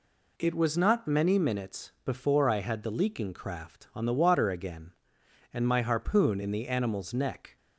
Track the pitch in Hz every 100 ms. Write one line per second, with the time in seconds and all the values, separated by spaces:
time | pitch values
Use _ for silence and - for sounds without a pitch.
0 | _ _ _ _ 165 165 160 151 185 233
1 | - 147 165 196 147 101 95 - - _
2 | - 127 147 147 135 107 98 110 110 110
3 | 214 214 101 90 104 85 80 - - 113
4 | 117 123 170 170 107 90 90 82 82 _
5 | _ _ _ _ _ 120 120 123 117 113
6 | - 208 147 98 101 104 123 127 120 101
7 | 92 120 139 - - _ _